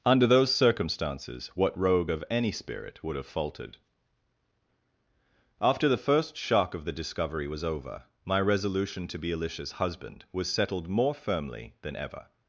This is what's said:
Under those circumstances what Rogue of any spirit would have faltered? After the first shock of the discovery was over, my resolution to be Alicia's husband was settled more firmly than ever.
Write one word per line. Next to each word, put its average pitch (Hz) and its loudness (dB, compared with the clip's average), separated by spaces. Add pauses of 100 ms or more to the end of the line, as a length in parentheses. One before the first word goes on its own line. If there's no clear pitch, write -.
Under 127 8
those 127 6
circumstances 76 0
what 92 2
Rogue 90 4
of 80 -2
any 120 0
spirit 52 -10
would 78 -4
have 67 -6
faltered? 73 -6 (1800)
After 135 4
the 123 4
first 151 0
shock 101 2
of 80 -8
the 80 -2
discovery 78 -4
was 78 -6
over, 65 -6 (200)
my 95 0
resolution 98 0
to - -10
be 85 -4
Alicia's 82 -6
husband 85 -6
was 90 -4
settled 92 -2
more 120 0
firmly 67 -6
than 76 -8
ever. - -10 (200)